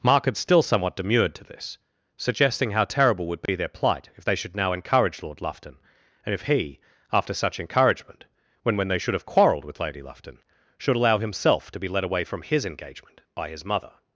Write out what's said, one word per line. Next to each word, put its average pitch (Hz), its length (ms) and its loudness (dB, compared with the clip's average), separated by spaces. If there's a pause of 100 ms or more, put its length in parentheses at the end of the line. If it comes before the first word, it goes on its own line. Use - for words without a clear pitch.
Mark 131 220 4
had 117 120 0
still 170 260 4
somewhat 92 320 0
demurred 95 400 2
to - 80 -18
this, - 340 -16 (400)
suggesting 127 540 0
how 101 140 2
terrible 110 420 2
would 85 140 -6
be 98 140 -2
their 85 120 -4
plight 90 480 -2
if - 100 -20
they 104 100 0
should 92 200 -10
now 95 180 0
encourage 92 480 0
Lord 76 200 -10
Lufton, 76 360 -8 (480)
and 107 80 -2
if 95 100 -6
he, 101 360 -2 (340)
after 101 200 0
such - 260 -4
encouragement, - 680 0 (380)
when 107 140 2
when 98 100 0
they 92 100 0
should 101 160 -2
have 92 120 -4
quarrelled 120 400 2
with - 140 -14
Lady 73 220 -6
Lufton, - 380 -18 (380)
should 135 180 0
allow 117 240 4
himself 107 520 0
to 95 80 -10
be 92 80 -6
led 95 160 -2
away 90 200 -2
from 87 180 -8
his 143 240 -2
engagement - 560 -14 (140)
by 80 140 -6
his 80 140 -12
mother. 104 280 -4 (240)